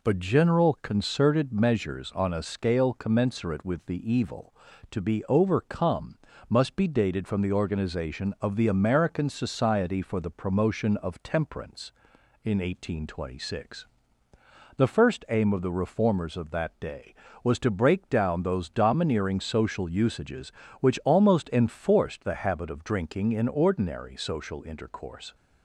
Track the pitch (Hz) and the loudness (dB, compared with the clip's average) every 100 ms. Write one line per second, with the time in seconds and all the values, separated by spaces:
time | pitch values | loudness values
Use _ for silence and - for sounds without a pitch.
0 | - 95 90 131 170 170 170 - - 104 | 0 -2 2 4 4 4 4 2 -2 -2
1 | - - 143 151 143 104 120 113 - 65 | 0 2 4 4 0 2 2 2 -2 -8
2 | 67 90 95 82 - - 117 123 131 123 | -8 -2 -2 -2 -6 -4 0 2 2 0
3 | 113 113 127 - 90 76 92 85 - 90 | 0 2 2 -2 -6 -6 -4 -6 -4 -6
4 | 113 123 101 - - _ - - - 113 | 0 0 0 -6 -14 _ -20 -20 -8 -4
5 | 95 107 - 139 190 151 _ - 165 101 | -2 -2 2 2 4 0 _ -2 0 0
6 | - - _ - - 110 135 - 196 131 | -6 -18 _ -20 0 2 2 0 0 2
7 | 98 92 92 101 101 101 101 98 95 87 | 0 -2 -4 -2 0 0 0 -2 -2 -2
8 | 80 76 98 - 107 101 113 95 104 139 | -6 -4 -6 -4 -4 0 2 4 4 4
9 | 165 - 147 - 120 - 117 107 87 95 | 2 0 -4 -4 -8 -2 0 2 0 -4
10 | 90 95 85 - 98 95 110 101 110 104 | -2 -4 -6 -6 -2 2 2 0 0 0
11 | 95 - - 160 151 - - - - _ | -2 -8 -4 -2 -2 -8 -14 -16 -20 _
12 | _ _ _ _ 110 101 90 90 - 82 | _ _ _ _ -2 0 0 -6 -6 -6
13 | 76 - 67 65 - 78 - - - _ | -6 -8 -10 -10 -8 -10 -10 -20 -20 _
14 | _ _ _ _ _ - - - 131 - | _ _ _ _ _ -20 -18 0 2 6
15 | 240 - - 113 104 98 90 87 90 - | 4 4 -2 2 2 2 0 -2 -4 0
16 | 113 98 82 90 80 85 80 _ 82 69 | 0 2 -4 -8 -6 -4 -6 _ -10 -10
17 | - - - - 120 120 123 92 127 190 | -16 -20 -20 -4 -2 0 0 2 2 2
18 | _ 123 95 85 90 92 87 - 107 147 | _ 2 2 0 0 -2 -2 2 2 4
19 | 170 110 95 95 - 113 110 - 87 90 | 2 0 0 -2 0 0 0 -2 -4 0
20 | 113 - 69 65 - - - - 131 - | 0 -2 -10 -12 -14 -20 -20 0 0 2
21 | 131 170 208 175 - 120 117 - - 202 | 2 4 6 4 2 2 2 0 2 2
22 | 73 - - - 101 85 82 73 - 104 | 2 -6 -8 -4 -2 -2 -6 -10 -4 -2
23 | 82 98 107 110 120 - 175 196 90 64 | -2 -2 0 0 0 2 0 2 -2 -4
24 | 64 65 - 80 - 76 80 73 73 - | -12 -10 -6 -6 -8 -12 -10 -12 -12 -14
25 | 64 - - _ _ _ | -14 -14 -18 _ _ _